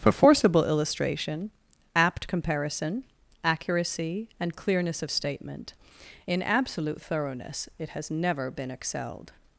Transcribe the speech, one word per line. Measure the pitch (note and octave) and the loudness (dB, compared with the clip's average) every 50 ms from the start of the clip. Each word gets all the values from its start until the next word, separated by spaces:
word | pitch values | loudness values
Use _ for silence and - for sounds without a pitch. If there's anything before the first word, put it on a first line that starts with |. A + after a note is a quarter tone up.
For | - A3 | 6 4
forcible | F#3+ - - C#4+ D4+ - - G3 E3 E3 - | 6 8 8 8 10 10 6 6 6 6 4
illustration, | - D#3 D3+ D3+ - - - C#3+ C3 C#3 D#3 - - D#3 D#3 G3 G#3+ _ _ _ _ _ _ _ _ _ | 4 2 0 0 -2 -2 -2 -2 -2 -2 -4 -4 -6 -6 -6 -8 -10 _ _ _ _ _ _ _ _ _
apt | E3 E3 F3 - - - - | 2 2 4 2 -4 -8 -4
comparison, | - F3 - F3 D3+ D3 C#3+ D3+ - - D#3 D#3 F#3+ B3+ C4+ _ _ _ _ _ - _ | -4 -2 0 0 -2 0 -2 -4 -4 -4 -4 -4 -4 -6 -8 _ _ _ _ _ -20 _
accuracy | - E3 D#3+ - - - F3 F3 F3 - - - E3 D#3+ E3+ G#3 A3+ - _ - | 0 0 0 0 -2 0 0 0 0 -2 -4 -4 -4 -4 -4 -6 -8 -10 _ -4
and | F3 F3 - | -4 -4 -4
clearness | - - G#3 F#3+ F3+ F3 E3+ D#3+ - | -4 0 2 2 2 2 0 -2 -4
of | D#3+ C#3+ | -6 -4
statement, | - - - C#3+ C#3 - - C#3+ C#3+ - - - - _ - - - - - - - - _ | -4 -4 -4 -4 -6 -6 -8 -10 -10 -10 -12 -14 -18 _ -20 -20 -20 -20 -20 -20 -20 -16 _
in | - F3 F3+ | -2 -2 -2
absolute | - - G#3 B3 C4 - - - D#3 D3+ - - | 0 2 2 2 2 0 -4 -2 -2 -2 -4 -6
thoroughness, | - - E3+ D#3 D3 C#3 C3 B2 - - C#3+ - - - - - | -6 -4 -2 -2 -2 -4 -6 -8 -10 -10 -10 -10 -12 -12 -10 -10
it | D#3+ - | -10 -8
has | - D3 D3 - | -8 -10 -6 -4
never | D#3+ D#3+ F3 F3+ E3 C#3 C3 C3 | -2 0 0 0 0 0 -4 -4
been | C3 - C3+ B2+ | -4 -6 -8 -8
excelled. | B2+ - - - - C#3+ B2 A#2+ - - - - - - _ _ _ | -8 -8 -10 -6 -6 -6 -6 -6 -8 -12 -14 -18 -20 -20 _ _ _